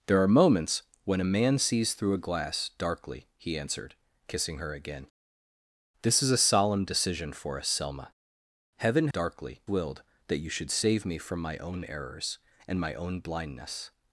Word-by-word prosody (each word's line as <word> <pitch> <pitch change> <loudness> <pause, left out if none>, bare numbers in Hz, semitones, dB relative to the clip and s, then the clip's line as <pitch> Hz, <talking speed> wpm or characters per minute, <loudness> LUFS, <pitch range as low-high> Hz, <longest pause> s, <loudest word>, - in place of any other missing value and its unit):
"There 95 -2 +6
are 95 - +5
moments - - +6 0.2
when 95 -1 0
a 95 0 0
man 125 +7 +4
sees 115 -3 +3
through 100 -2 0
a 90 - -6
glass, 80 -3 -2
darkly," - - -5
he 80 -2 -5
answered, 70 -1 -6 0.3
kissing - - -2
her 75 - -7
again. 70 -1 -11 0.9
"This 115 +4 +6
is 130 - +4
a 125 -1 +6
solemn 100 -3 +6
decision 85 -4 0
for - - -7
us, - - -5
Selma. 70 -1 -1 0.7
Heaven 150 +8 +3
darkly 85 -1 -5
willed - - -3 0.3
that 75 - 0
you 80 +1 -8
should - - -5
save 110 -2 +3
me 85 -4 -4
from 90 -2 -7
my 80 -2 -5
own 90 +2 -8
errors, 70 -5 -6 0.3
and 95 0 -2
my 80 -3 -3
own 90 +1 -6
blindness." 80 -6 -8
90 Hz, 170 wpm, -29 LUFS, 80-100 Hz, 0.9 s, There